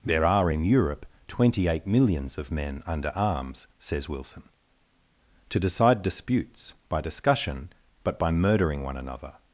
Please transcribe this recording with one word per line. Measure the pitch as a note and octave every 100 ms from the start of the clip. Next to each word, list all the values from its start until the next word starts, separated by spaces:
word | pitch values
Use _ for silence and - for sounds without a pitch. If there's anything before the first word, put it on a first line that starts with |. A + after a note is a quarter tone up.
"There | A2+ D#2+
are | D#2+ G2+ F2
in | D#2
Europe | F2 B2+ D#2+ D2 - _ -
twenty | - B2 A2 F2
eight | D#2+ G2
millions | A2+ B2+ D#2 C2+ -
of | C#2+
men | D#2 D2 C#2 -
under | D#2+ D2
arms," | F#2+ G#2 D#2 C2 C2+ - _
says | - D2+ C#2
Wilson, | C#2 C2+ - - _ _ _ _ _ _ _ _ _ _
"to | G2+
decide | F#2 - A#2 A#2
disputes, | F#2 - - B2 C2 - - - _
by | D#2+
discussion, | D2+ - - C3+ - C2+ D2 _ _ _
but | - -
by | E2
murdering | E2 G2 G#2+ E2+ C#2+
one | C2+ C2+
another. | C2 B1 C#2+ - _